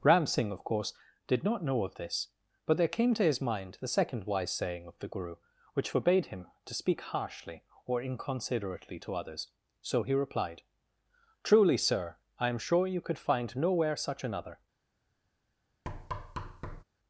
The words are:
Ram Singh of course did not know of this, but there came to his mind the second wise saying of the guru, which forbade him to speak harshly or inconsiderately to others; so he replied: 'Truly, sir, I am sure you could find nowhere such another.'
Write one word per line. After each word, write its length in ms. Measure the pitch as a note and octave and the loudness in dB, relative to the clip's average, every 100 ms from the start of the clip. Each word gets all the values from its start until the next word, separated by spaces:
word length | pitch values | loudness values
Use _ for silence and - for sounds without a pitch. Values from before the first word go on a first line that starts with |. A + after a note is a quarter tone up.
Ram 220 | C#3 F3 | 8 6
Singh 260 | D#3 - G#2+ | 4 0 0
of 120 | G2 | -2
course 300 | - G#2+ G#2+ - - _ - | -2 -2 -2 -10 -20 _ 0
did 160 | B2+ | 0
not 200 | E3 A3+ | 2 -2
know 200 | D#3 C3 | 0 0
of 120 | G2 | 0
this, 340 | - E2+ - - _ _ _ | -4 -6 -6 -8 _ _ _
but 120 | - D#3+ | 0 2
there 100 | E3+ | 2
came 260 | - A#3+ | 2 2
to 80 | A3+ | 4
his 180 | E3+ C3+ | 4 4
mind 360 | C3 G#2 F#2+ - | 0 -2 -4 -8
the 60 | B2+ | -2
second 380 | - G3 A#2 | 0 0 -2
wise 260 | G2 G2 F2+ | 0 0 0
saying 360 | - F2+ F2 E2+ | -2 -2 -4 -8
of 100 | - | -10
the 80 | - | -8
guru, 280 | G2 F2 E2+ _ _ _ | -4 -6 -8 _ _ _
which 160 | - - | -4 0
forbade 380 | C3 C#3 F#3 - | 0 2 2 0
him 200 | F#2 F2+ _ | -10 -12 _
to 80 | - | -12
speak 280 | - - - | -4 -2 -2
harshly 640 | - D3+ G#2+ - - E2 _ - | -4 -6 -6 -10 -12 -14 _ -18
or 160 | - B2 | -4 -2
inconsiderately 1000 | C3 B2+ - C3 - A#2+ G2 F2+ - F2 | -2 -6 -4 -6 -2 -2 -2 -6 -8 -10
to 160 | - | -6
others; 380 | F#2 F2 D#2+ - _ _ _ | -6 -6 -10 -12 _ _ _
so 220 | - B2 | -2 0
he 100 | G#2+ | 2
replied: 480 | C3+ C#3 A#2 F2 E2 _ _ _ _ _ _ _ _ | 0 0 -2 -4 -6 _ _ _ _ _ _ _ _
'Truly, 320 | - A3 F#3+ B2 | 6 8 8 4
sir, 400 | - G#2+ E2+ - _ _ | 2 0 -2 -12 _ _
I 100 | B2 | -2
am 120 | A#2 | -2
sure 280 | - E3+ F#3 | 2 2 2
you 140 | F3+ | -2
could 180 | - D#3 | -4 -4
find 340 | - B2+ A#2+ B2+ | 0 0 0 0
nowhere 400 | E3+ F3 D#3 D3+ | 0 2 2 0
such 260 | - C#3 | -4 -4
another.' 380 | B2+ F#2+ F2 E2+ _ _ _ _ _ _ _ _ _ _ _ _ - - - C6+ - - - - - - - _ | -4 -4 -6 -16 _ _ _ _ _ _ _ _ _ _ _ _ -12 -12 -10 -12 -10 -10 -12 -12 -12 -12 -16 _